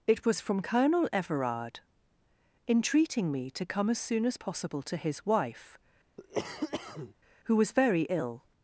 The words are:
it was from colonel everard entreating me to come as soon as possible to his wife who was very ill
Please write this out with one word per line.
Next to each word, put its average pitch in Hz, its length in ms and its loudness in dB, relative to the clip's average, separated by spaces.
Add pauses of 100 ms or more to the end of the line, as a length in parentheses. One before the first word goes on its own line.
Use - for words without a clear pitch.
it 220 180 2
was 226 160 2
from 196 220 0
colonel 294 500 2
everard 123 680 -2 (880)
entreating 233 640 2
me 131 160 -4
to - 160 -8
come 202 240 -2
as 226 100 0
soon 226 260 0
as 247 120 -2
possible 160 480 -6
to - 120 -6
his 156 300 -4
wife 170 540 -2 (1700)
who 226 100 2
was 214 160 4
very 220 380 4
ill 123 360 -4 (180)